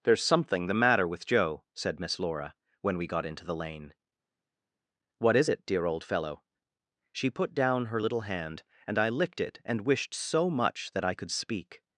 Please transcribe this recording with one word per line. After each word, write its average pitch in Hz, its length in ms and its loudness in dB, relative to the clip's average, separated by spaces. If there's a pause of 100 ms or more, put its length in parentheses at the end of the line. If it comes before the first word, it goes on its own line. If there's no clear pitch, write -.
"There's 113 200 6
something 101 420 2
the 92 80 0
matter 113 340 4
with 85 200 -6
Joe," 85 360 2 (120)
said 82 240 -4
Miss 85 180 -6
Laura, 78 380 -4 (260)
when 95 160 0
we 87 80 -2
got 80 200 -2
into 80 200 -10
the 85 100 -4
lane. 78 380 -10 (1300)
"What 113 180 6
is 151 140 4
it, - 180 -2
dear 90 180 0
old 82 200 -2
fellow?" 80 380 -4 (680)
She - 180 -4
put 185 240 -4
down 127 340 0
her 113 140 -2
little 113 220 -2
hand, 85 420 -6 (240)
and 104 120 0
I 110 100 2
licked 165 320 -2
it, - 240 -4
and 113 220 -2
wished 135 260 0
so 170 380 0
much - 400 0
that 92 160 -2
I 92 80 0
could 87 160 -10
speak. - 520 -8 (140)